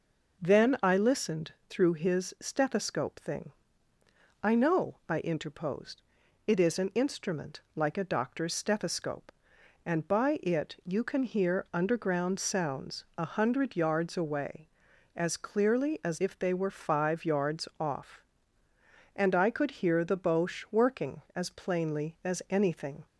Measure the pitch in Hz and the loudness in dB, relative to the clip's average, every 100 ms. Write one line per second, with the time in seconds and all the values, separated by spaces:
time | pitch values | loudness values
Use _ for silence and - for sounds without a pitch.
0 | _ _ _ _ 175 208 233 277 190 190 | _ _ _ _ 4 6 6 4 4 4
1 | 220 269 - 160 160 - _ - 175 165 | 4 2 -2 -6 -8 -14 _ 2 2 4
2 | 180 185 185 - - - 269 214 - - | 0 0 -2 -12 -6 0 0 0 -4 -4
3 | 131 - - 143 147 _ _ _ _ _ | -6 -6 -8 -8 -10 _ _ _ _ _
4 | _ _ _ _ 208 233 277 359 151 - | _ _ _ _ 2 4 4 2 0 -8
5 | - 160 - 160 156 - 160 - - - | -4 -2 0 -4 -6 -6 -6 -6 -10 -18
6 | _ _ _ _ - 202 170 175 190 226 | _ _ _ _ 0 4 4 2 -2 0
7 | 277 - - 151 139 - _ - 151 196 | -2 -2 -6 -6 -8 -14 _ -2 -2 -2
8 | 190 143 123 - 165 - - 214 175 - | -2 -2 -2 -4 -4 -4 -2 -2 -2 -4
9 | - - - _ _ _ - _ - 165 | -6 -10 -14 _ _ _ -20 _ -4 -2
10 | - 202 269 311 180 165 - - - 196 | 0 2 2 0 0 -2 -2 -10 -4 -2
11 | 247 277 247 220 180 180 - 175 190 240 | 0 -2 -2 0 0 0 -2 -2 0 0
12 | 190 180 180 190 - 190 160 135 - - | 0 0 0 -2 -2 0 -2 -4 -8 -12
13 | - - 160 - 220 254 269 180 160 156 | -12 -8 -6 0 0 2 -2 0 0 0
14 | 170 - 156 147 139 - - _ _ _ | -2 -4 -2 -2 -4 -10 -20 _ _ _
15 | _ - 170 - - 208 208 247 285 311 | _ -4 -4 -4 -4 2 4 4 0 -2
16 | 170 160 190 - 185 180 190 - - 147 | -4 -2 -4 0 -2 0 -2 -4 0 2
17 | 151 165 165 147 143 160 - _ 156 131 | 2 0 0 0 0 -2 -8 _ -4 -4
18 | - - _ _ _ _ _ _ _ - | -10 -20 _ _ _ _ _ _ _ -20
19 | _ - 196 180 202 - 294 - 180 165 | _ 0 2 4 2 2 -2 0 2 2
20 | 170 185 180 165 180 - - 214 254 - | 2 0 2 2 0 -6 -2 2 2 0
21 | 143 156 _ - 175 - - 175 160 151 | -8 -8 _ -8 -8 -6 -4 -2 0 -2
22 | 151 - 180 180 - 196 196 156 143 151 | -4 -6 -6 -6 -2 2 2 0 -10 -12
23 | - | -18